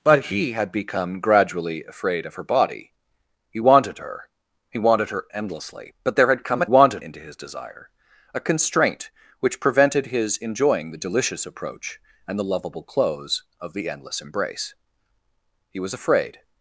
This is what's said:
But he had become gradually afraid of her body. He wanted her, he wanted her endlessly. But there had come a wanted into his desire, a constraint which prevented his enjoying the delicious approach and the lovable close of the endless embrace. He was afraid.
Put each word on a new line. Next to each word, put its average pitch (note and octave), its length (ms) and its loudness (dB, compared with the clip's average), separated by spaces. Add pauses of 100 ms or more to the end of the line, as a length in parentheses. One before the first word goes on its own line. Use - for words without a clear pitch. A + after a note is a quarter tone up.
But D3 240 4
he C#3+ 260 -2
had G#2+ 180 -2
become F#2+ 480 -4
gradually F2+ 640 2
afraid F2 420 -4
of D#2+ 100 -12
her F2+ 80 -10
body. G2+ 500 -2 (560)
He A2+ 100 -8
wanted B2 400 6
her, - 320 -14 (400)
he A#2+ 100 -8
wanted G#2+ 300 2
her G2+ 240 -8
endlessly. G2 600 -10 (100)
But B2+ 120 -2
there B2+ 140 6
had B2+ 160 0
come B2 160 -2
a C3+ 40 2
wanted A#2+ 400 6
into D#2+ 220 -14
his D2+ 160 -18
desire, C#2 540 -16 (440)
a B2+ 60 -2
constraint - 680 0 (300)
which - 200 0
prevented C#3 480 4
his A2+ 300 -2
enjoying A2 540 0
the E2 60 -14
delicious F#2 480 -2
approach - 540 -12 (280)
and G2 100 -4
the G#2 60 -2
lovable F2 400 -6
close D2 600 -4 (160)
of E2+ 140 -12
the F2 160 -6
endless C#2+ 300 -10
embrace. D2+ 540 -8 (960)
He F#2+ 100 -8
was F#2+ 140 -6
afraid. A2+ 480 0 (180)